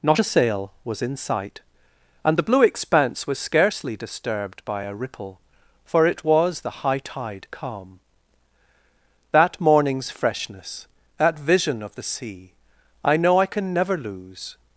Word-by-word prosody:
Not 155 +7 +5
a - - +5
sail 100 - +1
was 110 -3 -6
in 135 +3 -4
sight, 100 -6 -5 0.6
and 155 - +3
the 170 - +3
blue 255 +4 +3
expanse 440 - +3
was - - -3
scarcely - - +1
disturbed 100 -3 -7
by 100 -1 -5
a 100 0 -8
ripple, 100 -5 -10 0.4
for 165 -1 +3
it 170 - -1
was 160 +1 +3
the - - -9
high 135 0 0
tide 110 -8 -10
calm. 95 -7 -11 1.3
That 165 +5 +5
morning's 145 -5 +3
freshness, - - -5 0.3
that 160 -1 +3
vision 150 - +2
of 105 - -12
the - - -11
sea, 95 -7 -7 0.5
I 150 - +4
know 175 +3 +5
I 195 - +5
can 190 -2 -4
never 185 +2 +1
lose. 95 - -11
135 Hz, 150 wpm, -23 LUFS, 100-165 Hz, 1.3 s, Not